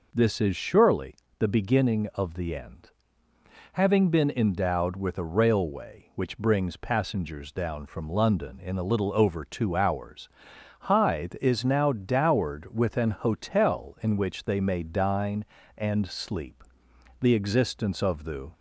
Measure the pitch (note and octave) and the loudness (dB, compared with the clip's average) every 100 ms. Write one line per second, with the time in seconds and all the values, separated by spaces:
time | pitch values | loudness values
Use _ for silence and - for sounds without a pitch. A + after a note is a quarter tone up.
0 | _ A#2 A2 - G#2 F2+ - F#3+ A3+ F2+ | _ 0 0 2 0 0 0 4 4 4
1 | C2+ - _ _ G#2+ A2+ F#2+ C3 C3 A2 | -4 -16 _ _ 0 0 2 2 4 0
2 | G#2 - F#2 E2+ E2+ D2+ A#1 B1 - _ | -2 -4 -4 -4 -6 -6 -10 -20 -20 _
3 | _ _ _ _ _ - - - F#3+ G3 | _ _ _ _ _ -20 -10 0 4 4
4 | F#3 D#3+ C#3+ C3 G#2+ F2+ F#2 F2 F2+ F#2+ | 4 4 2 2 2 2 0 2 0 -2
5 | F#2+ F2+ E2 F2+ A2+ G#2+ E2 C2+ A1+ - | -4 -4 -2 2 4 4 0 -6 -14 -20
6 | _ - F#2 - A2+ G#2 F2+ - - A2+ | _ -6 -6 -2 0 2 0 -6 -2 -2
7 | F#2 G2 D#2 D2 D2 - E2+ D2+ D2 - | -2 -6 -6 -8 -10 -6 -6 -6 -10 -10
8 | D#2 F#2 A2 F#2 C#2 C2 F2 F#2+ F2+ A2+ | -4 2 2 2 -2 -10 -6 -4 -2 0
9 | G2 G2 G#2 E2 D2 - G#2+ F2 G2 C#2+ | 0 4 2 2 -10 -4 -2 2 0 0
10 | A#1 - - _ - - - - - G#3 | -8 -20 -20 _ -20 -20 -20 -18 0 2
11 | G3 D#2+ D#2+ - C3 A#2+ B2+ C#3 D3 A2+ | 2 0 -6 -2 0 0 0 2 2 0
12 | F#2 B2+ D#3 C3+ D#2 D2 - A2 A2+ - | -2 0 2 2 0 -6 -8 0 0 2
13 | A2+ G#2 A#2+ G#2+ - G3 G3+ - - - | -2 0 -2 -2 -2 2 2 0 -8 -4
14 | A2 G#2 - - - G2+ G2 F2+ E2 F#2 | -2 0 0 -2 -2 0 0 -2 -2 -2
15 | F#2+ G2 G2+ G#2 G#2 - - - G#2+ G#2 | 0 0 -2 -4 -8 -18 -20 -6 -2 0
16 | G2 - - F#2 C#2 _ - _ _ - | -2 -6 -6 -6 -8 _ -20 _ _ -20
17 | - - B2 A2+ G2 A#2 A#2+ - G#2+ F2+ | -20 0 2 2 2 0 0 -2 -4 -2
18 | G2 D#2+ D#2 C#2+ C#2 - | -2 -2 -8 -8 -10 -14